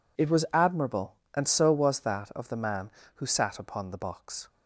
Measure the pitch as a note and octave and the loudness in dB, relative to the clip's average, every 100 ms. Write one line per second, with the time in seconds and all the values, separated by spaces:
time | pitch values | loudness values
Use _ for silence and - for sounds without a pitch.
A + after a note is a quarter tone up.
0 | _ - D3+ D#3+ D#3+ D#3+ F3+ F3+ C3 G2+ | _ -2 2 4 4 4 4 2 -2 -2
1 | G2 _ _ - C#3 - D#3+ D3 C#3+ C3+ | -4 _ _ -4 0 4 4 6 2 2
2 | A2+ G2+ G2+ - B2 A#2 A2 G2 G2+ - | -4 -4 -6 -12 -8 -4 -4 -4 -8 -16
3 | - _ C3+ - G#2+ - G2+ G#2+ F#2+ F2+ | -20 _ -4 0 -2 -4 -10 -8 -8 -6
4 | F#2+ - - - - _ | -8 -8 -14 -14 -14 _